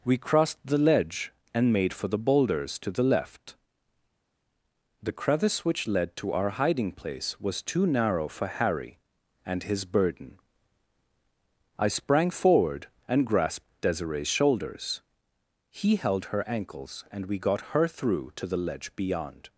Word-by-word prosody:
We 125 Hz, 0 st, +3 dB
crossed 155 Hz, +5 st, +3 dB
the 145 Hz, +2 st, +2 dB
ledge 150 Hz, -, +3 dB, 0.2 s
and 120 Hz, +1 st, +4 dB
made 95 Hz, -4 st, +2 dB
for -, -, -4 dB
the 105 Hz, -, -1 dB
boulders 120 Hz, -, +2 dB
to -, -, -5 dB
the 125 Hz, -, 0 dB
left. 130 Hz, -, 0 dB, 1.5 s
The -, -, -4 dB
crevice 200 Hz, +8 st, +1 dB
which 165 Hz, -5 st, 0 dB
led 85 Hz, -5 st, -1 dB
to -, -, -4 dB
our 100 Hz, +2 st, 0 dB
hiding 125 Hz, -, 0 dB
place -, -, -6 dB
was 100 Hz, -1 st, -3 dB
too 180 Hz, -, +1 dB
narrow 110 Hz, -, +1 dB
for -, -, -5 dB
Harry -, -, -2 dB, 0.4 s
and 90 Hz, -1 st, -4 dB
his 100 Hz, -2 st, -2 dB
burden. 95 Hz, -2 st, -1 dB, 1.4 s
I 105 Hz, -, +3 dB
sprang 145 Hz, -, +3 dB
forward 180 Hz, -, +4 dB, 0.2 s
and 135 Hz, +3 st, +3 dB
grasped 105 Hz, -9 st, 0 dB, 0.2 s
Desiree's 75 Hz, -3 st, -2 dB
shoulders; 140 Hz, -7 st, +1 dB, 0.7 s
he 215 Hz, +1 st, +2 dB
held 95 Hz, -, -1 dB
her 105 Hz, -1 st, -3 dB
ankles, 100 Hz, -, -7 dB
and 100 Hz, -1 st, -7 dB
we 100 Hz, 0 st, -4 dB
got 100 Hz, +6 st, -2 dB
her 155 Hz, +3 st, +4 dB
through 65 Hz, -, -3 dB
to -, -, -6 dB
the 90 Hz, -1 st, -2 dB
ledge 85 Hz, -, -7 dB
beyond. 80 Hz, -8 st, -5 dB
105 Hz, 145 wpm, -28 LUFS, 90-145 Hz, 1.5 s, and